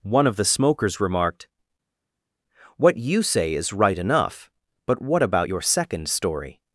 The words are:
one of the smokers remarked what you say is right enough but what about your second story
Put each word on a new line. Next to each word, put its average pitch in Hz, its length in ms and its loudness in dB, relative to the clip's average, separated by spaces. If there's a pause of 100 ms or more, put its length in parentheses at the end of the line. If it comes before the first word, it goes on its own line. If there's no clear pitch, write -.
one 123 220 2
of 117 100 2
the 101 100 0
smokers 135 540 0
remarked 90 480 -2 (1300)
what 165 200 4
you 156 240 -2
say 82 320 0
is 78 180 -4
right 98 280 2
enough 110 500 -2 (380)
but 123 120 0
what 156 220 0
about 92 300 2
your 90 160 -4
second 90 440 -4
story 73 540 -6 (140)